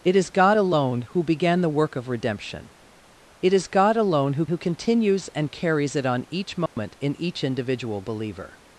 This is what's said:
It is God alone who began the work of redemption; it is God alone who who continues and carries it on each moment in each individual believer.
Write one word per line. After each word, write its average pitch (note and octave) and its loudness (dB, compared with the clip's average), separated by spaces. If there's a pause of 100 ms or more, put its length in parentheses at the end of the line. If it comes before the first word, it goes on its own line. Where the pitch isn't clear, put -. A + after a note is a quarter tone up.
It F#3 2
is F#3+ 2
God G3 4
alone D3+ 2
who E3+ -2
began E3+ 2
the F3 2
work D3+ 0
of B2 -6
redemption; G#2+ -4 (720)
it F#3 4
is F#3+ 2
God G3+ 4
alone D3+ 2
who D#3 0
who E3 -2
continues G3 0
and D3+ -2
carries D3+ 0
it C#3 0
on B2 0
each F#3 -6
moment A#2 -6
in C#3+ -2
each E3+ -4
individual B2 -4
believer. G#2+ -8 (180)